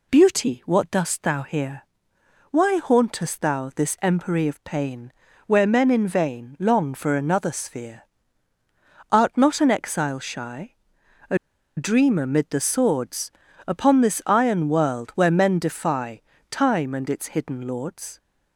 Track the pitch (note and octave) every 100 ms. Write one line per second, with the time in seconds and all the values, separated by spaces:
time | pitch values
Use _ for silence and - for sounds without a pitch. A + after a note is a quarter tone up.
0 | _ C4+ F#4 - - A#2+ - F3+ - G3
1 | E3 - F3 C#3+ C3+ D#3 C3+ C#3 _ _
2 | _ _ _ _ _ D4 G4 F#4 - A#3+
3 | A#3 - E3+ - D#3+ C#3 C3 - D3 -
4 | F#3+ F3+ - E3+ D3+ - - D3+ C#3 B2
5 | A#2+ _ _ _ - G#3 G3+ A#3 C4 A#3+
6 | G#3 F3+ D#3 A#2+ A#2+ C#3 G3 A#3 C#3+ C3
7 | D3+ C#3+ C#3+ F#3+ F3 - - B2+ A#2 A2+
8 | _ _ _ _ _ _ _ _ _ _
9 | - G#3+ A#3 - C#4+ - D4 A3 - -
10 | D3 C3+ - - A#2+ B2 G#3 _ _ _
11 | _ _ _ B2+ _ _ _ - E3 A#3
12 | C#4 F#3+ C3 D3 D3 C#3+ - - B3 C#3
13 | A#2+ - - _ _ _ - F#3 C4+ C4+
14 | A#3 - - G#3+ B3+ G3 D3+ D#3 D3+ B2
15 | A#2+ - F3 F3 G3 F3+ D#3+ - E3+ C3+
16 | A#2+ A2 _ _ _ - C4+ G3+ C3+ C3+
17 | C3+ C#3 - D#3 - C3 B2 B2 C3+ -
18 | - - _ _ _